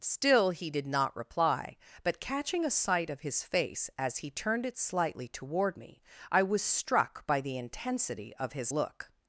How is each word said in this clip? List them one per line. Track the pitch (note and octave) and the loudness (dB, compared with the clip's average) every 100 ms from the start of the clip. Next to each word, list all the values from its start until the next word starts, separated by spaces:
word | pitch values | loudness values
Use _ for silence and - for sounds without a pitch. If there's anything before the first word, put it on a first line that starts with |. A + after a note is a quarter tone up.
"Still | - - C#4 B3+ F#3+ | -6 0 6 8 6
he | F3 E3+ | 2 -2
did | D3 C#3 | -2 0
not | C#3 C3+ | 2 2
reply; | - A#2 - E3 C3+ - - - - | 0 -6 2 4 4 -2 -14 -20 -2
but | F3 E3+ | -2 -2
catching | - C#4 D4 F4 | -4 -4 -2 0
a | D#4 | 0
sight | - - F3 D#3+ | 0 2 0 0
of | C#3 | -4
his | D3 - | -4 -4
face | - F#3 B2+ - - - | 0 0 0 -6 -8 -4
as | C3 - | -4 -2
he | D3 | -8
turned | - G#3+ A#3 | -4 -2 0
it | B3 | -2
slightly | - - F3+ E3 - B2 | -6 -2 0 0 -2 -10
toward | - C3+ E3+ G3 | -10 -4 0 0
me | F3 A2+ - _ - - | -2 -16 -20 _ -20 0
I | F#3+ | 2
was | F#3+ G3+ | 4 2
struck | - - - A#3 - - - | 0 -2 2 2 2 -4 0
by | C#3+ | 0
the | C3+ B2+ | 0 -6
intensity | A#2+ - B3+ B3 - G2+ G#2+ - | -6 -6 -4 -2 -4 -6 -8 -6
of | C3 | -6
his | D3+ A#2+ | -4 -2
look. | D3 A2+ _ - _ | -2 -2 _ -20 _